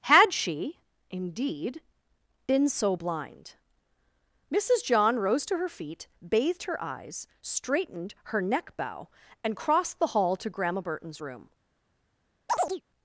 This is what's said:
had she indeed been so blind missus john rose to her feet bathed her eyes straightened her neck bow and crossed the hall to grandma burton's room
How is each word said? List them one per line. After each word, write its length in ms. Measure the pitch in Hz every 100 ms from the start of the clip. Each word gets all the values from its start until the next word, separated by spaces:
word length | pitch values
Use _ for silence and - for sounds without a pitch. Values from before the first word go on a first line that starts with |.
had 280 | - 311 403
she 460 | - - 151 233 - _ _ _
indeed 680 | 185 180 165 277 147 196 254 _ _ _ _ _ _ -
been 220 | 269 285
so 260 | - 208
blind 640 | 180 170 160 135 - - - _ _ _ _ _ _ _ _ _
missus 320 | 349 - 480
john 360 | - 226 214 247
rose 280 | 196 269 -
to 100 | 349
her 120 | 359
feet 380 | - 151 165 - _ 175
bathed 380 | 220 285 359
her 160 | - 330
eyes 460 | 160 127 104 - - _
straightened 720 | - - - 294 - 175 185 -
her 180 | - 214
neck 300 | 185 277 - -
bow 320 | 127 78 - _ - -
and 140 | 220 214
crossed 420 | - 320 359 -
the 100 | 330
hall 280 | 214 180 185
to 140 | 220
grandma 320 | 180 175 190
burton's 400 | 175 156 165 151
room 280 | 147 120 - _ _ _ _ _ _ _ _ _ - - 330 370 _ _